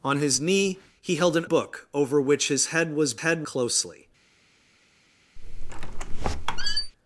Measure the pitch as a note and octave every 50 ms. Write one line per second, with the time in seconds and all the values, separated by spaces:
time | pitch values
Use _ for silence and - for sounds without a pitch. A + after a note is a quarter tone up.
0 | - C3+ C#3 C#3+ D3 C#3+ C3 - D3 E3+ F#3+ G3 G3 G3 F#3+ - - - _ _
1 | - - F3+ C#3+ F3+ F3 D#3 E3 E3 - E3 C#3+ G2+ - - - - _ - C#3+
2 | D3 A#2+ C#3 D3 C3+ C3+ D3 C#3 - - C#3+ B2+ - - D#3+ E3 E3 E3 D3+ D3+
3 | D#3 C3+ A2+ - D#3 E3 E3 E3 D3 - - C3+ B2 A2+ - - - F2+ D#2+ -
4 | - _ _ _ _ _ _ _ _ _ _ _ _ _ _ _ _ _ _ _
5 | _ _ _ _ _ _ _ - - - - - - - - - - - - -
6 | - - - - - - - - - - - C6+ C6+ C6+ C6+ C6+ C6+ C6+ - _
7 | _